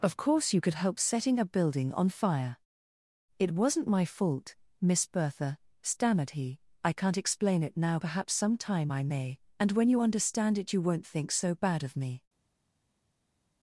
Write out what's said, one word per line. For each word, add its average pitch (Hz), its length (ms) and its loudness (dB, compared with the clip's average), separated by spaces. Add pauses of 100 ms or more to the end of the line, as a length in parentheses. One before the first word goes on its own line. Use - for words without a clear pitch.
Of 185 160 0
course 302 340 2
you 180 100 4
could 175 120 0
help 175 260 -2
setting 240 440 0
a 214 40 2
building 139 480 0
on 185 160 2
fire." 135 480 -2 (800)
"It 180 140 2
wasn't 254 380 0
my 190 160 4
fault, 156 500 -2 (260)
Miss 180 260 2
Bertha," 147 520 -4 (240)
stammered 202 480 0
he; 135 300 -8 (240)
"I 165 80 2
can't 190 240 0
explain 185 480 0
it - 120 -6
now 165 220 0
perhaps 165 380 -4
some 220 240 0
time 160 340 -2
I 139 100 -2
may; 135 360 -4 (220)
and 202 100 2
when 226 180 2
you 247 120 4
understand 214 580 0
it, 196 140 -6
you 190 100 0
won't 170 240 0
think - 240 -4
so 175 240 -2
bad 165 300 -2
of 131 120 -8
me." 131 280 -6 (1400)